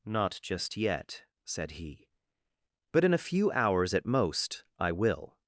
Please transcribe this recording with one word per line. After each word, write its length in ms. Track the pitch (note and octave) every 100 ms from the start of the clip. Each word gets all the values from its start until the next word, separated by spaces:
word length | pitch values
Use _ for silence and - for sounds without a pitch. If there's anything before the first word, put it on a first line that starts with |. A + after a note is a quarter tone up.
"Not 340 | G#2+ G#2+ G2 -
just 340 | - F2+ -
yet," 480 | - G#2+ D#2 - - _ _
said 260 | - - D#2
he, 380 | D2+ D#2+ C#2 _ _ _ _ _ _ _ _ _
"but 120 | D#3+
in 100 | F3+
a 40 | E3+
few 340 | - F#3 G#3
hours 420 | B2+ A2 F#2 F2+
at 120 | F#2+
most, 580 | - C3 F2+ - - - _ _
I 120 | F2
will." 460 | E2+ A2 D2+ - _